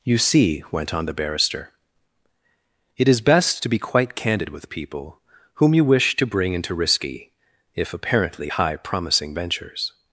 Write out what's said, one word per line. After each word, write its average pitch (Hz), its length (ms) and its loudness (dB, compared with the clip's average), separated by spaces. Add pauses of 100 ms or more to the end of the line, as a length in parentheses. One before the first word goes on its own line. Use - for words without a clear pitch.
"You 120 140 2
see," 95 540 4
went 76 220 -4
on 80 120 -2
the 78 80 -6
barrister, 76 580 -4 (1300)
"it 127 100 4
is 123 140 6
best 156 440 2
to - 60 -6
be 113 100 0
quite - 360 0
candid 98 360 -2
with 76 200 -14
people 73 500 -10 (340)
whom 151 200 4
you 160 100 6
wish 131 320 4
to 139 100 0
bring 92 280 0
into 87 200 -4
risky 71 580 -2 (420)
if - 180 -4
apparently 82 580 -2
high 80 280 -2
promising 80 580 -4
ventures. - 600 -8 (180)